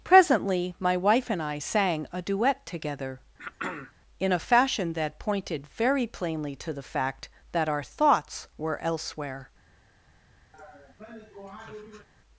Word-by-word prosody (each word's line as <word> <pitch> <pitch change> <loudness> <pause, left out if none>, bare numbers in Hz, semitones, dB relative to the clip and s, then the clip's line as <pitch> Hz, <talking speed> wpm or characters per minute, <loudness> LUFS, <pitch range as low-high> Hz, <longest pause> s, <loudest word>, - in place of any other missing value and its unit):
Presently 200 - +6
my 180 -1 +2
wife 215 +7 +3
and 185 -8 -1
I 150 -1 -4
sang 170 -2 +1
a 180 0 -6
duet 215 +8 +1
together, 145 -5 -7 1.0
in 190 0 +1
a 180 - +3
fashion 240 -5 +3
that 155 -2 -3
pointed 185 -8 -3
very 250 - +1
plainly 160 -8 -5
to 160 +2 -7
the 140 -2 -10
fact 135 +1 -4 0.2
that 160 -2 +1
our 145 -1 -1
thoughts 300 - +2
were 155 0 -3
elsewhere. 150 -5 -5
170 Hz, 115 wpm, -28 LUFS, 150-205 Hz, 1.0 s, Presently